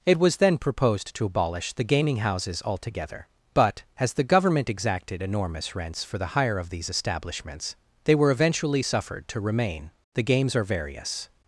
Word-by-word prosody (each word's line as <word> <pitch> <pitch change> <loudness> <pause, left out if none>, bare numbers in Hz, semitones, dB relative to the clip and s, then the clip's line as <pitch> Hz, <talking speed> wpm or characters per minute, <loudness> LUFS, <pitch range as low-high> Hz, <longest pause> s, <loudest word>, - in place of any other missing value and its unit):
It 180 -1 +6
was 180 -1 +5
then 195 -4 +6
proposed 125 -8 0
to 110 - -2
abolish 85 -3 -2
the 130 - -2
gaming 145 +2 +3
houses 95 -4 -2
altogether; - - -7 0.3
but, - - +4 0.2
as 125 -2 +1
the 145 - +1
government 165 -3 +4
exacted 95 -4 -3
enormous 95 -5 -4
rents 85 -1 -5
for - - -7
the 95 -3 -6
hire 125 -7 +2
of 90 -1 -7
these 85 -2 -6
establishments, - - -4 0.3
they 155 - +7
were 145 -1 +5
eventually 155 -1 +2
suffered 130 - -2
to 110 - -5
remain. 100 -8 -2 0.2
The 125 - +1
games 130 +2 +2
are 120 - +3
various. 75 -8 -5
110 Hz, 175 wpm, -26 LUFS, 90-140 Hz, 0.3 s, they